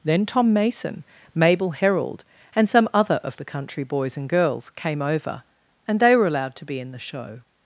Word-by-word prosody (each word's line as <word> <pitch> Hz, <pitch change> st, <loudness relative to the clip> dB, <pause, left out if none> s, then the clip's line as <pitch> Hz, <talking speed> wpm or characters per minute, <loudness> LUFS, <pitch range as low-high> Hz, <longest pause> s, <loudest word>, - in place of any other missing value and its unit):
Then 165 Hz, +6 st, +2 dB
Tom 235 Hz, 0 st, +3 dB
Mason, 210 Hz, -3 st, -1 dB, 0.3 s
Mabel 175 Hz, +2 st, +3 dB
Herold 195 Hz, +2 st, 0 dB, 0.3 s
and 220 Hz, -1 st, +4 dB
some 230 Hz, 0 st, +5 dB
other 205 Hz, -6 st, +3 dB
of 135 Hz, -, -9 dB
the -, -, -12 dB
country 140 Hz, 0 st, -8 dB
boys 135 Hz, -1 st, -4 dB
and 140 Hz, -1 st, -7 dB
girls 175 Hz, 0 st, 0 dB
came 155 Hz, -4 st, -5 dB
over, 145 Hz, -2 st, -4 dB, 0.4 s
and 215 Hz, 0 st, 0 dB
they 240 Hz, +1 st, +8 dB
were 225 Hz, -5 st, +4 dB
allowed 135 Hz, -4 st, -3 dB
to 165 Hz, -, -14 dB
be 140 Hz, -3 st, -7 dB
in 130 Hz, 0 st, -12 dB
the 125 Hz, -, -15 dB
show. 120 Hz, -3 st, -11 dB
165 Hz, 195 wpm, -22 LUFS, 140-210 Hz, 0.4 s, they